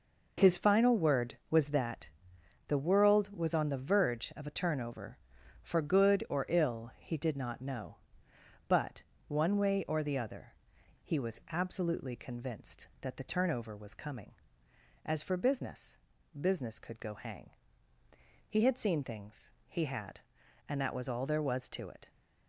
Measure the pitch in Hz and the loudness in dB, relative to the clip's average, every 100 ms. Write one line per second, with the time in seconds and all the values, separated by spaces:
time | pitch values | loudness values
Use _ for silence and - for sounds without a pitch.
0 | _ _ _ - 190 - 208 208 247 226 | _ _ _ 4 6 6 4 6 4 4
1 | 156 131 120 - _ 160 139 143 120 113 | 4 2 0 -8 _ 2 4 0 -2 -6
2 | - - - - - _ - 143 151 196 | -14 -16 -20 -20 -20 _ -2 -2 2 6
3 | 208 208 202 202 165 160 151 135 139 202 | 6 6 2 -4 0 0 0 -2 0 2
4 | 143 117 - - 143 - 180 143 120 117 | 2 0 -8 -8 -8 -2 -2 -2 -4 -8
5 | 101 123 _ - - - - 170 147 190 | -12 -12 _ -20 -20 -20 -2 -2 4 4
6 | 196 202 - 143 - 175 139 113 113 - | 6 4 0 -2 2 2 2 0 -10 -16
7 | - 156 165 139 123 117 135 123 87 - | -6 0 0 0 -6 -4 -6 -6 -8 -14
8 | _ - - - - - _ 175 - - | _ -20 -20 -20 -20 -20 _ 2 2 -8
9 | - _ - 147 165 202 202 196 - 156 | -14 _ -4 0 2 2 2 0 0 -2
10 | 147 139 110 98 117 _ _ _ - _ | 0 -2 -4 -8 -14 _ _ _ -20 _
11 | - 151 117 - - 165 185 - 170 165 | -4 -2 -2 -6 -6 -4 -2 0 0 -2
12 | 131 123 - 120 127 110 - - - - | -4 -8 -8 -6 -6 -8 -10 -10 -12 -8
13 | 135 - - 180 180 123 113 104 104 - | -8 -6 -4 -2 0 -2 -4 -10 -10 -8
14 | 151 127 - _ _ _ _ _ _ _ | -8 -8 -12 _ _ _ _ _ _ _
15 | - 156 - 180 240 277 110 73 - - | -4 -2 -2 0 0 0 -4 -8 -14 -16
16 | _ _ _ 143 170 180 120 - - 110 | _ _ _ -4 -2 0 -4 -6 -10 -10
17 | 107 104 117 90 - _ _ _ _ _ | -10 -8 -10 -12 -16 _ _ _ _ _
18 | _ - - _ _ 214 240 254 214 160 | _ -20 -20 _ _ 4 4 4 2 2
19 | 131 107 104 - - _ _ - 147 127 | -2 -8 -10 -16 -18 _ _ -2 -2 -4
20 | 98 - _ _ _ _ - 143 135 127 | -8 -14 _ _ _ _ -6 -2 -2 -2
21 | 127 120 135 151 147 127 - - 98 - | -2 -2 -2 0 0 -2 -2 -6 -8 -12
22 | - _ _ _ | -18 _ _ _